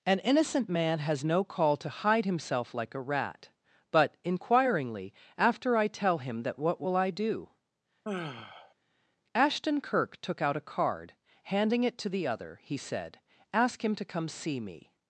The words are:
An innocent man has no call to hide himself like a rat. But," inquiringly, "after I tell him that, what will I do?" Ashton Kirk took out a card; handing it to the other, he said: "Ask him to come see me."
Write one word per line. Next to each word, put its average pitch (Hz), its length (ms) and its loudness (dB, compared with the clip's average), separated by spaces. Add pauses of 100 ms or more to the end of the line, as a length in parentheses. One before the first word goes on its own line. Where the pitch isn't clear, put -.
An 190 160 4
innocent 277 480 2
man 165 300 2
has 147 260 0
no 165 200 2
call 156 340 2
to - 120 -10
hide 214 360 2
himself 151 480 -2
like 117 220 -6
a 135 40 -6
rat. 127 500 -4 (420)
But," 147 320 6
inquiringly, 170 880 0 (240)
"after 233 400 2
I 214 100 2
tell 196 300 0
him 123 240 -6
that, 123 160 -4
what 160 240 0
will 185 140 -2
I 190 160 2
do?" 175 380 -4 (1800)
Ashton 285 460 2
Kirk - 420 -2
took - 200 -4
out 143 140 2
a 151 40 -4
card; 98 540 -2 (300)
handing 220 400 0
it 240 140 -2
to 202 120 -6
the 180 160 -2
other, 90 380 -6
he 143 120 -4
said: 92 440 -8 (340)
"Ask 240 300 0
him 214 100 0
to 190 120 -6
come 165 200 -4
see 147 320 -6
me." 92 320 -12 (180)